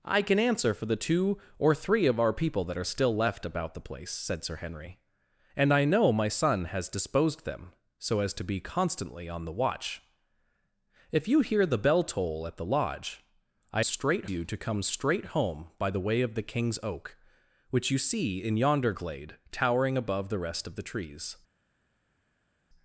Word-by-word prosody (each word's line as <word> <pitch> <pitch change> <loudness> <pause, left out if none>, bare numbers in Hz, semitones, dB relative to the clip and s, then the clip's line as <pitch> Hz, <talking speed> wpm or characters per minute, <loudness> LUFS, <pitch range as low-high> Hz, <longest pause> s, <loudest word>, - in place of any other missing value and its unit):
"I 200 +1 +3
can 200 0 +4
answer 215 - +3
for 110 - -8
the 115 0 +1
two 180 - +1 0.2
or 155 +2 +6
three 190 +8 +2
of 120 -3 +4
our 115 -1 +4
people 160 +5 -1
that 90 -1 -5
are 90 - -3
still 115 +6 +1
left 115 +2 0
about - - -5
the - - -10
place," - - -10
said - - -4
Sir - - -4
Henry; 85 +1 -11 0.6
"and 140 +1 +4
I 145 0 +6
know 200 - +6
my 110 -1 +2
son 105 -3 +2
has 90 0 -4
disposed 150 +10 0
them 90 0 -9 0.3
so 110 - 0
as 100 -1 0
to - - -7
be 100 -3 -3
constantly 125 - -3
on 85 -1 -7
the 80 - -7
watch. - - -2 1.1
If 155 +2 +1
you 295 +6 +6
hear 205 -5 +3
the 125 - +2
bell 145 +11 +5
toll 80 - -3
at 85 - -13
the - - -6
Lodge, - - -2 0.5
I - - +2
straight - - +1
you 85 -3 -4
to - - -6
come 105 -3 -3
straight - - 0
home 80 +2 -2
by 100 -1 0
the 100 - -2
way 110 +6 +1
of 120 -3 -1
the 110 - -2
King's 115 +1 -2
Oak, - - -7 0.5
which 125 0 +1
you 135 - +2
see 130 - -1
in 110 -1 0
yonder 135 -2 +4
glade 80 -5 -9
towering 130 +1 +2
above 100 -6 -2
the 105 -2 -3
rest 85 -1 -4
of - - -13
the - - -6
trees. 75 -1 -8
115 Hz, 190 wpm, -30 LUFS, 90-145 Hz, 1.1 s, or